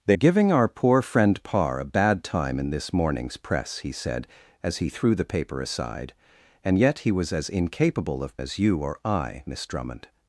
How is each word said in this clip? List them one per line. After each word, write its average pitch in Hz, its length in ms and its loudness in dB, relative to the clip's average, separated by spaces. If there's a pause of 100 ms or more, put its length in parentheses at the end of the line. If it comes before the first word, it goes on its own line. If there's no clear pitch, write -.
"They 101 100 6
giving 175 400 4
our 120 160 4
poor 127 320 4
friend 104 440 2
Parr 73 340 0
a 69 60 -8
bad 98 400 0
time 67 340 -2
in 69 120 -2
this 73 220 -6
morning's 73 440 -2
press," - 420 -4
he - 140 -8
said 60 340 -6 (380)
as 87 140 -4
he 85 120 -2
threw 117 240 2
the 92 100 0
paper 71 380 -4
aside, 64 500 -8 (520)
"and 95 140 4
yet 135 220 4
he 113 120 0
was 92 220 0
as 78 160 -4
incapable 87 720 -2
of 67 160 -10
as 67 200 -8
you 95 200 2
or 71 260 -6
I, 73 420 -2
Miss 65 180 -10
Drummond." 62 440 -8 (200)